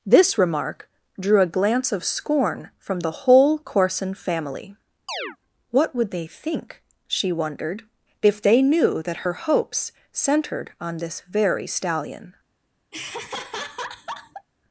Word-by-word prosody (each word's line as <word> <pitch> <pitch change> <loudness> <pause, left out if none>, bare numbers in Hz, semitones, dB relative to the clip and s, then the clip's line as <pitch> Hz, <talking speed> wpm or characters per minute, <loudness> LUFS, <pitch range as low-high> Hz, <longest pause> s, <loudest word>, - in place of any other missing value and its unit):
This 345 - +7
remark 170 -7 -1 0.3
drew 200 +1 +5
a 180 -3 +2
glance 225 +9 +1
of 195 -4 -3
scorn 295 -3 -1
from 190 -3 -4
the 165 -1 -2
whole 275 - +6
Corson 190 -7 0
family. 170 +1 -5 1.0
What 275 +6 +3
would 235 -4 -1
they 170 -3 -5
think, 315 - -7 0.3
she 185 -3 +1
wondered, 160 +5 -4 0.4
if 210 0 +4
they 230 +6 +6
knew 290 - +3
that 170 +1 -6
her 180 -1 -1
hopes 310 - 0 0.2
centered 300 +1 0
on 170 -1 -6
this 165 -1 -7
very 200 +1 0
stallion? 170 +1 -4
195 Hz, 120 wpm, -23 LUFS, 170-255 Hz, 1.0 s, This